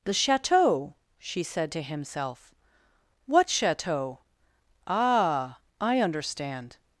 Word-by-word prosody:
"The 200 - -1
chateau!" 270 - +3 0.2
she 180 - -5
said 160 -2 -4
to 165 - -4
himself, 145 -3 -8 0.7
"what 355 +6 +5
chateau? 150 - -1 0.7
Ah, 170 - +2 0.2
I 240 +5 +2
understand! 145 - -4
160 Hz, 95 wpm, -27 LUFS, 140-230 Hz, 0.7 s, what